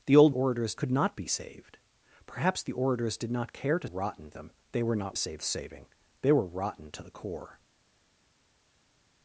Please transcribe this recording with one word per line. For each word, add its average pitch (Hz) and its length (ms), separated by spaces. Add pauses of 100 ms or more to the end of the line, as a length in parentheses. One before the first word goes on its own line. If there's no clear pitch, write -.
The 139 80
old 147 200
orators 123 440
could - 180
not 143 240
be 85 120
saved: - 500 (480)
perhaps 170 380
the 131 100
orators 120 440
did 117 140
not 120 220
care 151 240
to 160 100
rotten 90 480
them; 78 180 (220)
they 120 100
were 117 140
not 98 200
save 78 280
saving; - 440 (340)
they 135 100
were 131 140
rotten 90 460
to - 100
the 87 80
core. - 480 (1700)